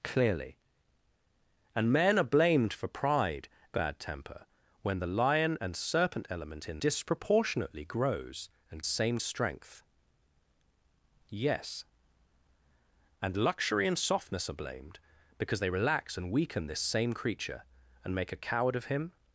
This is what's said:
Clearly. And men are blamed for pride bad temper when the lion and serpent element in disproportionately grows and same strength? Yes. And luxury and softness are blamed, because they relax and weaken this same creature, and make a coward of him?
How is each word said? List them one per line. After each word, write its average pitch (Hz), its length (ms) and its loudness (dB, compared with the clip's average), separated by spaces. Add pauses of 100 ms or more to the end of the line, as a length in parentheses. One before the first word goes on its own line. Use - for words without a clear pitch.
Clearly. 87 540 2 (1160)
And 113 160 4
men 185 280 6
are 156 60 4
blamed 143 480 6
for - 140 -6
pride 113 600 0 (240)
bad 76 280 -2
temper - 460 -10 (360)
when 98 180 0
the 87 80 -2
lion 147 540 2
and 90 140 -4
serpent - 540 0
element 78 400 -6
in 78 120 -6
disproportionately 151 1040 0
grows 90 640 -4 (200)
and - 160 -10
same 117 360 0
strength? - 600 -4 (1500)
Yes. - 540 -2 (1400)
And 95 140 -2
luxury 185 520 2
and 185 100 2
softness - 520 -2
are 76 60 -8
blamed, 69 440 -10 (380)
because 107 220 -2
they 92 100 0
relax 113 480 0
and 90 140 -4
weaken 113 340 0
this 76 140 -6
same 117 340 0
creature, - 500 -6 (400)
and 92 100 -2
make 92 180 -2
a 90 100 -8
coward 123 340 0
of 120 100 -4
him? 151 260 -4 (240)